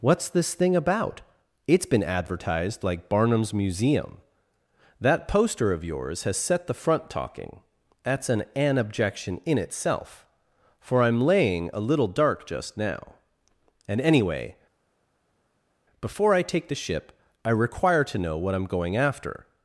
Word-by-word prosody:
"What's 175 +1 +3
this 170 -2 +1
thing 180 0 +3
about? 180 +6 0 0.5
It's 180 0 +5
been 120 -7 +2
advertised 90 +1 -3
like 90 -2 -3
Barnum's 110 +2 +2
museum; 105 +8 0 0.8
that - - +2
poster 205 - +2
of 85 -2 -3
yours 75 -6 -6
has 100 -1 -1
set 175 - +1
the - - -3
Front 160 -3 0
talking; - - -9 0.4
that's 135 +1 -2
an 115 -4 0
an 140 -1 +2
objection 105 -5 -3
in - - +2
itself, - - -4 0.5
for 125 -1 +2
I'm 115 0 +3
laying 130 - +3
a 105 - -7
little 130 +4 +2
dark 90 - +1
just - - -8
now; - - -5 0.7
and 105 +5 -1
anyway, 130 - +2 1.5
before 210 0 +2
I 180 - +5
take 170 -1 -3
the 145 - -3
ship, - - -5 0.3
I 115 - 0
require 145 +9 +3
to 110 - -5
know 80 -3 -3
what 95 +2 -2
I'm 95 0 -2
going 90 +1 -3
after." 140 - -2
115 Hz, 145 wpm, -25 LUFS, -, 1.5 s, It's